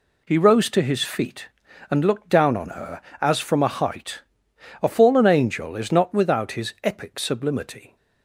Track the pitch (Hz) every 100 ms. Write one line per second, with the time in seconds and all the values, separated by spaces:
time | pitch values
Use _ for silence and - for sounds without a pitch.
0 | _ _ _ 160 202 226 - 202 135 131
1 | - - 131 - - _ _ - - 147
2 | 175 202 _ 170 151 107 85 - - 85
3 | - - 139 156 - 151 135 - 123 92
4 | - - _ _ _ _ - - - -
5 | 233 262 208 165 120 - 82 98 110 165
6 | 180 208 180 123 107 - 110 - 208 -
7 | - - - 120 143 131 - - - _
8 | _ _